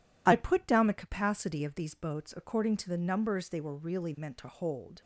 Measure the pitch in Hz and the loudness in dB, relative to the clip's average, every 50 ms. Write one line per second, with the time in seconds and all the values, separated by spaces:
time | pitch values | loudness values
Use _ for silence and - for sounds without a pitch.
0 | _ _ _ _ _ - 240 233 - - - - - - 240 226 226 214 196 - | _ _ _ _ _ 6 6 6 6 2 2 2 4 4 6 6 6 4 2 0
1 | - _ - 185 202 208 208 - - 196 156 147 147 147 143 - 165 156 - _ | -6 _ -4 -2 0 0 0 -2 -4 -4 -2 -2 -4 -4 -4 -4 -6 -6 -6 _
2 | - 160 147 151 - - - - - - - 220 214 220 214 202 - 185 175 175 | -6 -4 -4 -4 -8 -10 -14 -14 -10 -2 -2 0 2 2 0 0 -2 -4 -2 0
3 | 175 180 185 208 220 220 202 185 175 - - 160 147 151 143 143 156 170 180 190 | 0 0 0 0 0 0 0 -2 -4 -4 -6 -6 -4 -6 -8 -6 -4 -4 -4 -2
4 | 170 170 143 147 156 147 - - - - - - 180 165 143 123 95 - 180 - | -2 -4 -6 -6 -8 -10 -10 -12 -16 -16 -10 -4 -4 -4 -4 -4 -8 -14 -18 -20
5 | _ | _